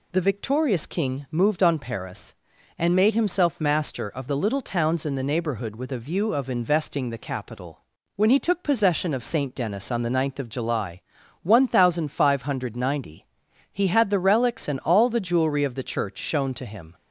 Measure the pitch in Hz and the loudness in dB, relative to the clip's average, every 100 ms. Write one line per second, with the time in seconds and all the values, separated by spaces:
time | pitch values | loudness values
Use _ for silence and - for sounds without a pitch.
0 | _ 180 180 196 - 285 311 180 - - | _ 0 0 -2 0 0 2 0 -2 -2
1 | 131 131 143 156 202 190 175 160 - 104 | -2 -2 -4 2 2 4 2 2 -4 -6
2 | 92 92 - _ _ _ _ - 170 180 | -6 -12 -18 _ _ _ _ -2 0 4
3 | 202 208 214 - 170 - 151 151 151 - | 4 2 0 2 0 2 2 2 0 -6
4 | 107 131 127 143 196 269 - 185 156 165 | -6 -6 -4 0 0 -2 -2 0 2 0
5 | 151 135 135 156 160 113 117 110 123 123 | -2 -2 0 -2 -2 -4 -6 -6 -6 -6
6 | 123 185 220 151 127 120 117 151 - 143 | -4 -2 0 -2 -2 -4 0 0 0 -6
7 | 127 113 - 123 - 113 87 - _ _ | -4 -6 -6 -8 -6 -12 -12 -14 _ _
8 | _ - 214 269 - 349 - 254 196 165 | _ 0 4 4 2 -2 0 2 2 2
9 | 175 135 - 156 139 - 113 98 - 120 | -2 -4 -2 -2 -2 -2 -4 -4 -4 -2
10 | 120 127 139 135 120 123 113 117 92 87 | 0 0 0 -4 -6 -4 0 0 -2 -8
11 | _ _ - _ 165 233 269 214 180 170 | _ _ -20 _ 2 4 4 4 4 2
12 | 151 - 143 139 143 131 123 113 127 147 | -4 2 2 2 -2 -4 -4 -2 -2 -2
13 | 98 78 _ _ _ _ _ - 196 214 | -6 -16 _ _ _ _ _ -2 2 2
14 | 214 196 185 220 247 240 - 135 - 185 | 2 2 2 4 2 -2 -6 -4 2 4
15 | 240 226 180 170 160 147 143 123 - - | 4 0 0 2 2 2 0 -2 -6 -4
16 | 104 - - 151 135 127 113 101 80 - | -4 -6 -4 -2 -2 -4 -8 -10 -12 -18
17 | _ | _